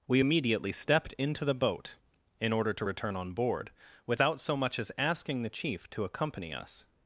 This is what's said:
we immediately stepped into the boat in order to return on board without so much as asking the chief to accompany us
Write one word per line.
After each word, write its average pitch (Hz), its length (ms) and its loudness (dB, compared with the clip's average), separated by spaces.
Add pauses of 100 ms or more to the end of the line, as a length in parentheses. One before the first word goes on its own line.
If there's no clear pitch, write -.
we 127 120 6
immediately 131 540 4
stepped - 420 2
into 147 320 -2
the 139 80 2
boat 123 420 0 (440)
in 113 140 2
order 110 200 2
to 101 120 -4
return 98 340 -2
on 90 160 -4
board 95 380 0 (340)
without 139 340 2
so - 160 0
much 131 240 0
as 110 200 -4
asking 139 440 0
the 110 60 -2
chief - 420 -6
to 107 140 -2
accompany 92 480 -4
us - 340 -12 (180)